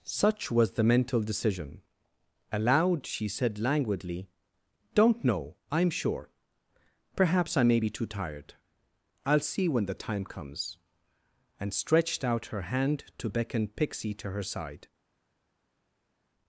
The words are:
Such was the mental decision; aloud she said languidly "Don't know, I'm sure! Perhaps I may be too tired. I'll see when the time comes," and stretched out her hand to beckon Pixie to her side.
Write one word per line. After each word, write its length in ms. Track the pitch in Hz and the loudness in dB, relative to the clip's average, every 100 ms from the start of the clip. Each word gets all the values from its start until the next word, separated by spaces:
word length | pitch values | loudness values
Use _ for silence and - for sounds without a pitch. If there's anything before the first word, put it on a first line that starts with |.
Such 460 | - - 208 214 - | -6 0 0 0 0
was 200 | 117 113 | 2 2
the 120 | - | 4
mental 380 | 110 123 123 120 | 4 4 2 0
decision; 600 | 107 104 110 90 73 80 _ _ _ _ _ _ _ | 0 0 0 -2 -8 -12 _ _ _ _ _ _ _
aloud 540 | 104 113 143 185 165 | -2 2 4 4 0
she 220 | - - 107 | -4 -4 -4
said 320 | - 123 104 | 0 -2 0
languidly 680 | 117 151 117 95 87 87 92 _ _ _ _ _ _ | 0 2 0 -2 -2 -6 -8 _ _ _ _ _ _
"Don't 300 | - 226 226 | 4 4 4
know, 320 | 127 92 71 - _ | 2 0 -4 -14 _
I'm 180 | 156 180 | 0 0
sure! 400 | - 123 69 - _ _ _ _ _ _ _ _ - | 0 -2 -2 -8 _ _ _ _ _ _ _ _ 0
Perhaps 420 | 180 180 170 143 | 2 2 2 2
I 60 | |
may 160 | 120 117 | 4 4
be 120 | 107 | 2
too 160 | - 113 | -2 -6
tired. 480 | 98 85 73 - - _ _ _ _ _ _ - | -4 -6 -8 -14 -20 _ _ _ _ _ _ 0
I'll 140 | 151 | 2
see 280 | - - 180 | 2 0 0
when 180 | 131 98 | 0 0
the 80 | |
time 300 | 92 - 104 | -4 -4 -4
comes," 540 | 98 - 73 71 - - _ _ _ _ _ _ _ _ | -4 -8 -10 -10 -12 -12 _ _ _ _ _ _ _ _
and 140 | 104 | -4
stretched 500 | - - 160 165 - | -4 2 2 2 -4
out 220 | 123 117 - | -2 -2 -4
her 140 | 107 | -8
hand 440 | 85 127 135 147 - - | -4 -2 0 -2 -6 -8
to 100 | 110 | -4
beckon 420 | 117 113 117 107 | -2 -2 -2 -2
Pixie 460 | - 156 - 110 104 | -2 -4 -2 -6 -6
to 160 | 98 | -6
her 120 | 98 | -4
side. 440 | 95 - 76 73 - _ _ _ _ _ _ _ _ _ _ _ _ _ _ _ | -4 -6 -6 -12 -18 _ _ _ _ _ _ _ _ _ _ _ _ _ _ _